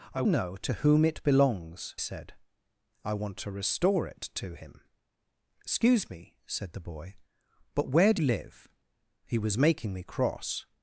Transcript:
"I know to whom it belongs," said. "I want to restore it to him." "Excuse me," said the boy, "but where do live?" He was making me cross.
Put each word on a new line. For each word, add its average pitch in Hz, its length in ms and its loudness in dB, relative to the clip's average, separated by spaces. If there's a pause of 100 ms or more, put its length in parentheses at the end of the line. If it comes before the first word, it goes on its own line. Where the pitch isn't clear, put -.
(120)
"I 131 140 -2
know 98 300 2
to - 180 -4 (100)
whom 151 200 6
it 160 180 0
belongs," 113 760 2
said. - 380 -10 (680)
"I 107 100 -2
want 101 260 -4
to 98 180 -6
restore 165 500 0
it - 280 -12
to 85 180 -8
him." - 300 -16 (760)
"Excuse - 500 2
me," 85 340 -14
said - 280 -8
the 85 120 -8
boy, 82 300 -10 (580)
"but 151 160 -2
where 185 240 6
do 165 80 0
live?" 104 480 -2 (580)
He 117 140 -2
was 107 260 2
making 117 280 0
me 92 100 -8
cross. - 640 -4 (160)